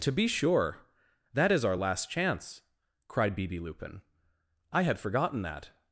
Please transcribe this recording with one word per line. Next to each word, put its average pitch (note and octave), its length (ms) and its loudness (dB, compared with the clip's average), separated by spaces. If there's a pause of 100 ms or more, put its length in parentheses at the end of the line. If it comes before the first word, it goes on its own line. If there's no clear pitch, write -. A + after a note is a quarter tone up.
"To C#3 100 0
be G3 160 2
sure! C#3 520 2 (540)
That F3+ 180 2
is D#3 120 4
our F#2+ 140 2
last F#2 340 -2
chance," E3+ 520 -4 (460)
cried G#2 280 0
Bibi F#2 260 -4
Lupin. E2 420 -12 (720)
"I F3+ 100 2
had C#3 180 0
forgotten A#2 420 -2
that. D2+ 280 -8 (220)